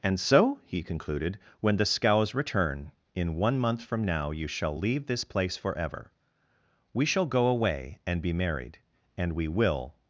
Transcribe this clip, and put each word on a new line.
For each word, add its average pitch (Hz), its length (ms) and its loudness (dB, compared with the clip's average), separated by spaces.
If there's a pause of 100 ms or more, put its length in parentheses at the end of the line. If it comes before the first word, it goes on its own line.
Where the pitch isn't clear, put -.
"And 95 160 2
so," 233 460 4
he 87 160 -4
concluded, 78 560 -4 (220)
"When 104 180 2
the 104 80 4
scows 107 480 2
return, 80 580 -2 (220)
in 85 220 -2
one 113 240 2
month 117 240 0
from 113 240 -4
now, 78 260 0
you 78 160 -4
shall 76 320 -4
leave 123 300 -2
this 120 180 -4
place 92 320 -2
forever. - 540 -6 (800)
We 127 120 2
shall 185 200 0
go 123 220 2
away 87 580 0
and 87 160 0
be 85 120 0
married, 80 460 -2 (380)
and 87 160 -2
we 80 160 -2
will 78 480 0 (140)